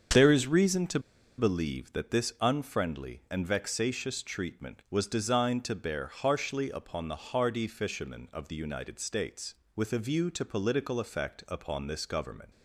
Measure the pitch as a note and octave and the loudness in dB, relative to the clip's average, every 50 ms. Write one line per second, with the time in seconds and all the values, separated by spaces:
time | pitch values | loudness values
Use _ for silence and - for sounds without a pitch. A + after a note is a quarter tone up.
0 | _ _ - B2 C3+ D3 D3 C3+ B2 C3 D3+ F3+ G3 F#3+ F#3 F#3 F3+ - - D3 | _ _ 8 10 10 10 10 6 4 4 6 6 6 6 4 2 0 0 -2 -4
1 | - _ _ _ _ _ _ - A#2 G#2 F2+ E2+ E2 D2 C2 C2 - - - D2+ | -4 _ _ _ _ _ _ 2 2 4 4 4 0 0 -2 -4 -8 -4 -6 -6
2 | - - - A#2 A#2 - - _ A2 A#2+ C#3 D3 C#3 - - A2+ F#2 E2 D2+ C#2 | -4 0 0 0 0 0 -4 _ 2 2 2 2 -4 -2 -2 0 0 0 -4 -6
3 | C2 B1+ A#1+ A#1+ _ _ - F#2 F2+ E2+ G2+ G2 - - - - A2+ B2+ B2 - | -8 -10 -12 -14 _ _ -2 -2 0 2 0 0 0 -4 -2 0 0 -2 -2 -4
4 | - C3 B2+ - - - - - F#2 E2 - - C2+ B1+ - - _ _ F#2 G#2 | -6 -6 -6 -6 -8 -8 -6 -4 -4 -6 -6 -10 -14 -14 -14 -16 _ _ 0 0
5 | G2+ - - A2+ G#2 A2+ B2 B2 B2 B2 B2 B2 B2 - - E2+ - E2 D2+ D2 | 0 0 -2 -2 0 2 2 2 2 2 0 -2 -2 -4 -8 -4 -4 -4 -4 -4
6 | C2+ C2 - - - C3+ C#3+ C#3+ - - - C3+ C3+ C3+ - - - - - E2+ | -4 -8 -10 -2 0 0 0 0 -2 -4 -2 -4 -4 -4 -4 -8 -10 -8 -6 -6
7 | E2 D#2+ D2+ D2+ - - - B2+ B2 A#2+ A#2+ A#2 A2+ G#2+ - - G#2+ F#2+ - - | -6 -6 -6 -8 -10 -4 0 2 2 2 0 -2 -4 -4 -4 -4 -4 -4 -4 -6
8 | D2+ C2 B1 A#1 B1 - - D#2 D2+ - D#2+ D2+ D#2+ D2+ C#2+ C2 C2 - - - | -8 -10 -10 -14 -14 -10 -10 -10 -8 -6 -6 -6 -4 -4 -6 -6 -8 -10 -10 -10
9 | - - - G#2+ F2 - - - - - - _ _ _ _ G#2+ A2 G#2+ B2 A#2 | -10 -4 -2 -2 -2 -2 -6 -12 -12 -12 -14 _ _ _ _ -4 -2 -2 -2 -4
10 | G#2+ B2+ D3+ D#3+ E3+ F3 - - C3 - - G#2 G2 A2+ B2+ C#3 C3+ - B2+ A#2+ | -2 0 0 0 0 -2 -4 -6 -6 -4 -2 0 0 2 2 0 0 -2 -4 -4
11 | A2 - - D#2 C#2+ C#2 - - - - F2+ D#2+ - - D2+ C#2+ C#2 C#2+ D#2 - | -4 -4 -4 -4 -4 -4 -6 -14 -10 -10 -10 -8 -4 -4 -4 -4 -4 -4 -6 -6
12 | - - F2 D#2+ C#2 A#1+ G#1 G1+ - - _ _ | -6 -4 -4 -4 -4 -4 -10 -14 -16 -20 _ _